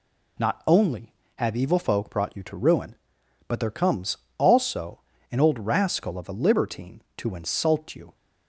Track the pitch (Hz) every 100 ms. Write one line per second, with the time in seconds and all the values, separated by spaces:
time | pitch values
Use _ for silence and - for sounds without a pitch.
0 | _ _ _ - 110 - - 175 202 110
1 | 117 _ _ - 117 110 135 175 - 101
2 | 101 107 101 101 92 87 127 170 73 -
3 | _ _ _ _ _ 117 110 - 185 107
4 | 95 - _ - 143 247 - - 85 -
5 | _ _ _ 123 156 123 101 147 190 -
6 | 92 90 90 98 156 226 110 - 90 92
7 | _ - 117 92 80 - 160 156 - -
8 | 80 _ _ _